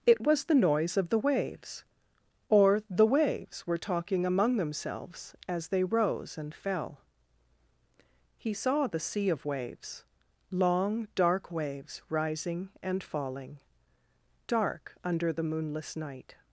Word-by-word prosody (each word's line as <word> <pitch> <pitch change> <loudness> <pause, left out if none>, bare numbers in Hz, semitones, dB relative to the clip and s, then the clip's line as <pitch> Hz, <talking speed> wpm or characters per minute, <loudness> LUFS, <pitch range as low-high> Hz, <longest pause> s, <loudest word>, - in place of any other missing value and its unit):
It 470 -1 +8
was 300 -1 +3
the 325 - +4
noise 170 - +4
of 190 -3 +2
the 225 - +3
waves. 280 +3 -2 0.7
Or 205 0 +7
the 200 +4 +6
waves 280 +5 +1
were 170 -1 0
talking 180 +1 -1
among 200 +7 +3
themselves 170 +1 -5
as 170 -3 -4
they 190 -1 +2
rose 220 -1 0
and 150 -1 -7
fell. 175 -7 -4 1.4
He 220 - -3
saw 265 +7 +1
the 165 - -3
sea 200 +5 -1
of 160 -6 -1
waves, 135 -4 -6 0.5
long 190 +4 +1
dark 180 0 +2
waves 145 -4 -6
rising 160 +4 -2
and 185 0 -2
falling, 135 -1 -6 0.9
dark 225 -3 -1
under 170 -2 0
the 165 - -3
moonless 155 -1 -4
night. 145 -5 -9
180 Hz, 130 wpm, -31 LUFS, 155-210 Hz, 1.4 s, It